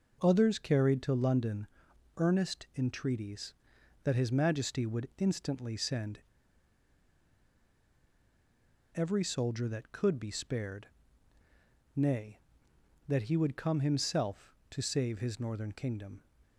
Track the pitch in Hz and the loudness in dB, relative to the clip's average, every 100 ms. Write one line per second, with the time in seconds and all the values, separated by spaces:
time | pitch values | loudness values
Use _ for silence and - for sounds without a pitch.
0 | _ _ 180 185 220 208 - 143 135 135 | _ _ 4 6 6 2 2 4 6 4
1 | - 131 127 127 113 104 104 - _ - | 2 2 4 2 2 -4 -8 -16 _ -20
2 | _ - 165 190 180 - - - 127 - | _ 0 2 2 0 -6 -10 -4 -2 -2
3 | 135 120 104 101 - _ _ _ _ _ | -4 -2 -6 -10 -14 _ _ _ _ _
4 | - 123 123 131 160 151 127 - 113 117 | 0 2 2 2 2 2 -2 -2 -2 -4
5 | 117 - 196 175 - 131 120 110 - 123 | -6 -2 0 0 -4 -4 -6 -6 -4 -4
6 | 107 101 _ _ _ _ _ _ _ _ | -4 -10 _ _ _ _ _ _ _ _
7 | _ _ _ _ _ _ _ _ _ _ | _ _ _ _ _ _ _ _ _ _
8 | _ _ _ _ _ _ _ _ _ - | _ _ _ _ _ _ _ _ _ -4
9 | 165 202 180 - 120 113 120 110 - - | 0 0 0 0 -2 0 -2 -4 -10 0
10 | 202 139 110 - - 120 101 101 - _ | 2 2 -6 -8 -4 -4 -4 -8 -14 _
11 | _ _ _ _ _ _ _ _ _ 139 | _ _ _ _ _ _ _ _ _ 0
12 | 143 123 107 107 _ _ _ _ _ _ | 0 0 -6 -18 _ _ _ _ _ _
13 | - 139 110 160 151 - 160 156 143 143 | -2 -2 2 0 0 0 -2 0 2 0
14 | - 165 107 - - _ _ - - 147 | 0 0 -2 -6 -18 _ _ -6 -2 -2
15 | 123 107 123 107 113 110 107 - 131 110 | -2 -2 -6 -4 -6 -4 -6 -6 -6 -6
16 | 98 101 _ _ _ | -8 -16 _ _ _